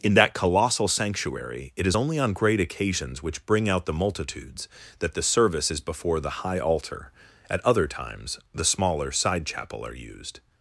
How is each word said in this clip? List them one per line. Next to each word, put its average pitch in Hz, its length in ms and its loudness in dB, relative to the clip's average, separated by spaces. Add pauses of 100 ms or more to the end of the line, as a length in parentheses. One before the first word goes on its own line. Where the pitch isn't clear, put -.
In 104 120 4
that 104 180 8
colossal 101 540 4
sanctuary 64 880 -4
it 92 100 0
is 92 100 4
only 143 280 2
on 113 120 2
great 107 280 2
occasions 78 600 -2
which - 240 -8
bring 107 240 4
out 92 160 2
the 80 80 -2
multitudes 73 760 -4 (320)
that 85 140 -2
the 85 80 -2
service 82 500 2
is 76 100 -4
before 82 400 -2
the 73 240 -6
high 92 140 -2
altar - 520 -2 (380)
at 90 160 -4
other 110 220 4
times 55 520 -10 (140)
the - 120 -4
smaller 78 460 0
side 90 360 0
chapel - 380 -8
are 58 100 -10
used. - 460 -16 (200)